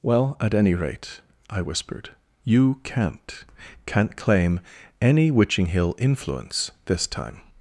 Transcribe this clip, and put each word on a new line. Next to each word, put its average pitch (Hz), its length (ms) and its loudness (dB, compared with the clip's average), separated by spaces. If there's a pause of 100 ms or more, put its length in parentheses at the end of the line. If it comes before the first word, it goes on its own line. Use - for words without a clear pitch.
"Well, 131 360 0
at 107 140 0
any 101 220 4
rate," - 440 -8 (300)
I 95 120 -4
whispered, - 520 -8 (340)
"you 131 380 2
can't - 640 -6 (420)
can't 104 280 0
claim 87 460 2 (400)
any 156 300 4
Witching 104 380 2
Hill 87 280 0
influence - 760 -4 (140)
this - 220 -2
time." - 340 -10 (200)